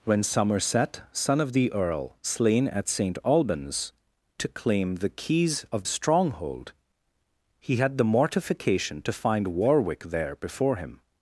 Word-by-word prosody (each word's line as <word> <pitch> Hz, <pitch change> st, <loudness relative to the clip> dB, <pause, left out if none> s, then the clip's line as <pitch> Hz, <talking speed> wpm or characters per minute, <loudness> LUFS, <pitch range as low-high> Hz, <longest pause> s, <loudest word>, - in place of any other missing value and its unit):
When 105 Hz, -1 st, +2 dB
Somerset, 105 Hz, -2 st, +1 dB
son 140 Hz, +1 st, +1 dB
of 145 Hz, -5 st, -1 dB
the 130 Hz, -3 st, +3 dB
earl 85 Hz, -9 st, -3 dB
slain 115 Hz, +3 st, +3 dB
at 100 Hz, -4 st, -3 dB
Saint 95 Hz, -5 st, -1 dB
Albans, 90 Hz, -, +1 dB, 0.4 s
to -, -, -2 dB
claim 95 Hz, -3 st, -1 dB
the 100 Hz, +2 st, -2 dB
keys 160 Hz, -1 st, 0 dB
of 110 Hz, -4 st, -4 dB
stronghold, 155 Hz, -, 0 dB, 0.8 s
he 130 Hz, -, -2 dB
had 135 Hz, +1 st, +1 dB
the 125 Hz, -, +5 dB
mortification 115 Hz, -, +1 dB
to -, -, -2 dB
find 105 Hz, -3 st, -1 dB
Warwick 130 Hz, -, +2 dB
there 85 Hz, -1 st, -4 dB
before 135 Hz, -1 st, -1 dB
him. 90 Hz, -6 st, -12 dB
110 Hz, 140 wpm, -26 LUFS, 90-135 Hz, 0.8 s, the